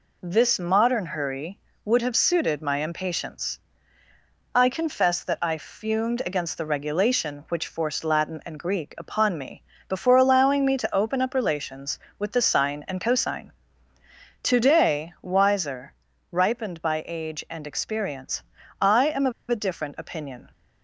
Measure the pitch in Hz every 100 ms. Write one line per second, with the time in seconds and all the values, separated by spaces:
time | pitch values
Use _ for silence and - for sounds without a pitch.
0 | _ _ 175 196 240 - 175 190 240 240
1 | 170 156 139 135 156 202 _ _ - 240
2 | 240 - - 349 196 151 151 143 156 170
3 | 185 165 127 - - - _ _ _ _
4 | _ _ _ _ _ 247 254 254 330 -
5 | 180 175 - 165 170 160 - - 220 220
6 | 226 233 - 185 170 - 156 147 147 156
7 | 220 247 156 143 - 170 - - 156 -
8 | 160 156 156 160 - 151 170 196 143 -
9 | - - 214 165 135 - _ - _ 185
10 | 247 254 262 262 269 285 269 269 214 190
11 | 220 254 262 269 208 147 - 135 139 -
12 | - _ 208 247 - 143 139 147 - 185
13 | 220 247 - 135 - _ _ _ _ _
14 | _ - - _ - 247 247 320 196 147
15 | 165 - 180 190 196 202 156 127 139 _
16 | _ _ _ 175 185 233 208 165 165 156
17 | - 165 160 156 - 165 147 - - 220
18 | 190 135 131 - _ _ - - 196 220
19 | 294 277 269 - - 233 196 - 143 -
20 | - 165 147 127 135 _ _ _